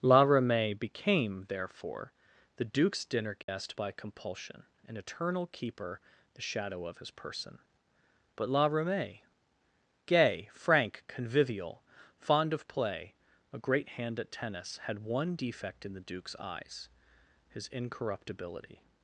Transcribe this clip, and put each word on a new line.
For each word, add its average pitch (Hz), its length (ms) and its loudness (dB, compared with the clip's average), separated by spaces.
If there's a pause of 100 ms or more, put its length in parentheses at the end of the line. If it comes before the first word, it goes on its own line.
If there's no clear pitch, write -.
La 131 200 10
Ramee 120 500 6
became, 104 720 0
therefore, 92 640 -6 (460)
the 123 80 0
duke's 147 400 2
dinner 110 300 -2
guest - 400 -8
by 101 160 -4
compulsion, - 720 -10 (240)
an 113 80 -10
eternal 175 520 -4
keeper, 101 520 -6 (360)
the - 60 -16
shadow 98 460 -4
of 82 120 -8
his - 120 -12
person; - 480 -12 (800)
but 110 120 -2
La 139 180 6
Ramee, 156 580 0 (800)
gay, 123 480 6
frank, 143 540 2
convivial, 120 760 0 (360)
fond 156 340 2
of - 160 -6
play, 95 460 -4 (400)
a 123 40 -8
great 135 300 0
hand 120 320 -4
at - 100 -10
tennis, - 520 -10
had 104 160 -4
one 131 360 -2
defect 113 540 -6
in 98 60 -8
the 95 80 -10
duke's 90 400 -10
eyes, - 480 -10 (600)
his - 200 -12
incorruptibility. 101 1120 -8 (200)